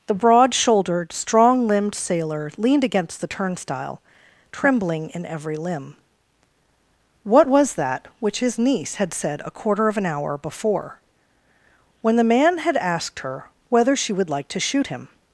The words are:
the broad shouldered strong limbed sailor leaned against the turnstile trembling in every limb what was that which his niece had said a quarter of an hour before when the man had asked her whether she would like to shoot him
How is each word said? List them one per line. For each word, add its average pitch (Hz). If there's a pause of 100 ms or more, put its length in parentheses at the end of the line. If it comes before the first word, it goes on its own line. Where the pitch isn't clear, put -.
the 220
broad 233
shouldered 180
strong 240
limbed 208
sailor 156
leaned 254
against 185
the 170
turnstile 143 (500)
trembling 180
in -
every 156
limb 151 (1300)
what 269
was 277
that 131 (120)
which 208
his 247
niece 226
had 180
said 147
a 151
quarter 214
of 214
an 202
hour 147
before 160 (1000)
when 226
the 233
man 277
had 311
asked -
her 135 (240)
whether 240
she -
would 180
like 143
to 190
shoot -
him 127 (240)